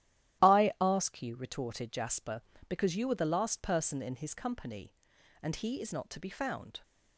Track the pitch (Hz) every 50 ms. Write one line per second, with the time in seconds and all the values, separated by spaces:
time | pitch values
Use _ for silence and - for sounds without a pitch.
0 | _ _ _ _ _ _ _ _ - 190 196 208 214 202 - _ 185 190 190 190
1 | - - - - - 120 117 127 131 - - - 131 117 110 - 120 110 - 127
2 | 113 113 - - _ 120 110 113 - _ _ - - _ 185 - - 185 160 202
3 | 240 269 247 180 165 156 165 180 220 226 - - - - 185 160 151 - 147 135
4 | 117 120 127 - 156 151 - - - 247 247 - - 127 107 101 - - _ _
5 | _ _ _ _ - - - - - 156 160 - - 220 262 285 214 220 180 139
6 | - - - 147 - 190 - - 277 262 160 113 - - - - - _ _ _
7 | _ _ _